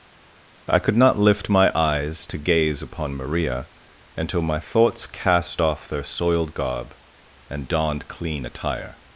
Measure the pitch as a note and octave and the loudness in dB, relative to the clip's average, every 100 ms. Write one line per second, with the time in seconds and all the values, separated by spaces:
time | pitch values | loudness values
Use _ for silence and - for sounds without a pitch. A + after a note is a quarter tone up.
0 | - - - - - - - F#2 - A2 | -20 -20 -20 -20 -20 -16 0 2 2 4
1 | C3 - G#2 G2+ - G2 F#2+ - D#2+ D2 | 4 6 4 4 2 4 4 4 2 0
2 | D2 D#2+ - D#2 D2 E2 D#2 C#2 D2 - | -2 -4 -6 -4 2 2 2 -2 -6 -6
3 | D2 C#2 C2 E2+ D2+ B1 C2 - - - | -6 -4 -2 -2 0 -4 -8 -18 -20 -20
4 | - - E2 F2+ D#2+ D#2 - A2+ A2+ - | -14 -6 -4 -2 -2 -2 0 2 4 2
5 | - - G2 F2 E2 - D#2+ D2 - D2 | -8 -2 2 2 2 0 0 -2 -6 -8
6 | C#2 - F2 E2+ D#2 - C2+ B1 A#1 - | -6 -2 0 0 -2 -4 -4 -4 -8 -18
7 | - - - - - C#2+ C2+ D#2+ D#2 D2 | -20 -20 -20 -20 -10 -10 -2 -2 0 -2
8 | - - E2 D2 B1 - D#2 A#1+ G#1+ - | -8 -8 -6 -6 -8 -6 -6 -6 -8 -16
9 | - | -20